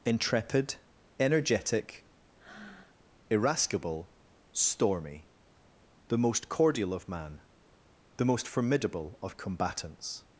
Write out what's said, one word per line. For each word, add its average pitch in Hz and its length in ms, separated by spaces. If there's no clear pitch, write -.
Intrepid, 120 720
energetic, 131 880
irascible, 104 880
stormy; 80 800
the 117 80
most 117 320
cordial 117 460
of 87 120
man, 78 360
the 123 80
most 127 220
formidable 117 760
of 95 160
combatants. - 880